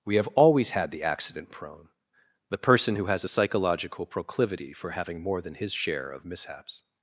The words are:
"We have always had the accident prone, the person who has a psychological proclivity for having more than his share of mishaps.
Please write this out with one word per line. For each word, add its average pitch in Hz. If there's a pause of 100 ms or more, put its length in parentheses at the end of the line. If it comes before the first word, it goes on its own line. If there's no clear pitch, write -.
"We 104
have 104
always 143
had 85
the 76
accident 78
prone, 78 (600)
the 101
person 120
who 101
has 98
a 92
psychological 95
proclivity 90
for 85
having 85
more 92
than 82
his 101
share 69
of 67
mishaps. - (180)